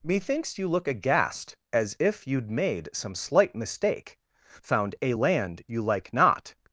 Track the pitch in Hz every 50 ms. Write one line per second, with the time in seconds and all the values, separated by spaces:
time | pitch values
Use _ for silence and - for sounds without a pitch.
0 | - 156 185 202 196 - 277 311 320 - - - 190 180 165 180 175 147 131 104
1 | - 127 143 165 101 - - - - - - _ _ _ - 117 110 101 - _
2 | 160 202 208 - - 131 135 135 113 107 110 127 190 180 110 85 76 - - -
3 | - 101 95 - - - 139 180 208 - - 110 117 - - - - 202 - -
4 | - - - _ _ _ _ _ _ _ - - _ - 139 110 101 98 - -
5 | 135 131 120 - 123 160 185 135 101 90 85 87 - - 117 117 107 107 104 95
6 | - - - 123 175 156 - - _ - - _ _ _